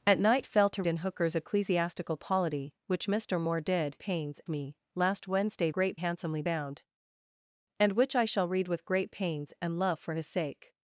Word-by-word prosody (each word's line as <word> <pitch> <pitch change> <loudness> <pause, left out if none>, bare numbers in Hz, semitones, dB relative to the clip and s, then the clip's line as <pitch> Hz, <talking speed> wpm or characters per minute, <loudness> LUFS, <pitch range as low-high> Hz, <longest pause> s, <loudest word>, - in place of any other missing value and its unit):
At 200 -2 +7
night 230 +6 +4
fell 205 -1 +5
to 200 -1 -3
in 165 -1 +2
"Hooker's 170 -2 -1
Ecclesiastical 175 -2 0
Polity," 150 -6 -1
which 185 +2 -1
Mister 200 -3 +1
Moore 165 0 0
did 155 -3 -1
pains 155 -7 -3
me 145 -2 -5 0.2
last 185 +2 +1
Wednesday 195 -3 +1
great 185 +1 0
handsomely 170 -3 -3
bound; 150 -4 -3 1.0
and 205 -1 +5
which 255 +6 +3
I 240 -3 +4
shall 195 -5 +2
read 185 0 0
with 170 -1 -3
great 190 0 0
pains 160 -7 -3
and 170 0 -2
love 185 -4 +1
for 160 - -5
his 160 -1 -2
sake. 160 -6 -4
175 Hz, 175 wpm, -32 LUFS, 160-190 Hz, 1.0 s, At